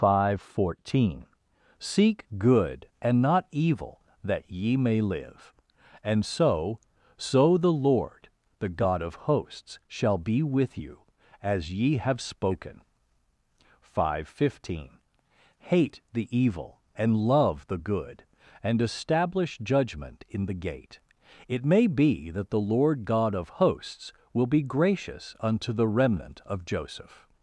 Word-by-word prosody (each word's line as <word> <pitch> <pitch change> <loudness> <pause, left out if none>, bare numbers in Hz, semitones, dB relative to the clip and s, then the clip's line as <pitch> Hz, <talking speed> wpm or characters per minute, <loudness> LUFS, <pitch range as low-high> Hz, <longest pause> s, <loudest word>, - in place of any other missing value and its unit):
Five 100 -1 +4
fourteen 110 - -1 0.5
Seek 210 +2 +2
good, 120 +3 +3
and 120 +1 +4
not 175 +8 +3
evil, 155 0 -1 0.2
that - - -3
ye 105 +7 -1
may 120 -4 +2
live: 100 -4 -5 0.5
and 105 0 +1
so 105 +8 +1 0.4
so 145 +7 +5
the 180 -1 +4
LORD, 140 -7 0 0.3
the 105 - -4
God 90 0 0
of 85 - -9
hosts, - - -2
shall 100 -2 0
be 110 - 0
with 135 -4 0
you, - - -13 0.4
as 95 -5 -2
ye 125 +10 +1
have 125 +1 -1
spoken. 95 -6 -5 1.0
Five 75 0 -2
fifteen 85 - -4 0.6
Hate 175 -6 +1
the 115 -3 -3
evil, 105 - -1
and 110 +1 +2
love 110 - +3
the 95 - -4
good, 95 +3 -5 0.4
and 115 0 +1
establish 170 - 0
judgment 110 - -2
in 100 -3 -4
the 100 - -5
gate: 90 -1 -10 0.5
it 125 +1 -3
may 200 +10 +6
be 145 - +2
that 100 +2 -7
the 110 - +1
LORD 125 +6 +2
God 110 0 +1
of 90 -3 -5
hosts - - -1 0.2
will 125 +2 +2
be 150 +4 +3
gracious 165 +9 -1
unto 110 +2 -1
the 115 0 +2
remnant 110 - +1
of 95 -3 -7
Joseph. - - -8
115 Hz, 130 wpm, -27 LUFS, 100-135 Hz, 1.0 s, may